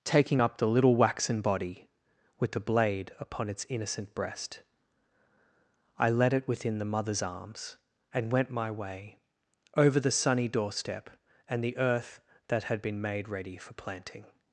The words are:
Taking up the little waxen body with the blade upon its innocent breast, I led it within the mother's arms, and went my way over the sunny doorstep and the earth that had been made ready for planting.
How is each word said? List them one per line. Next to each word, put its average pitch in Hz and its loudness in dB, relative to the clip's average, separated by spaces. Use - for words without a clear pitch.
Taking 143 4
up 117 2
the 117 4
little 123 6
waxen 113 2
body 92 -2
with - -2
the 110 -2
blade 107 0
upon - -6
its - -8
innocent 110 -6
breast, - -6
I 120 4
led 123 4
it 131 0
within 113 -2
the 107 -2
mother's 107 -2
arms, 95 -10
and 113 -2
went 127 2
my 113 -4
way 101 -10
over 143 6
the 131 2
sunny 123 2
doorstep 101 -4
and 120 -2
the 123 -2
earth 123 0
that 117 0
had 110 -2
been 104 -4
made 104 -4
ready 95 -8
for - -18
planting. 98 -12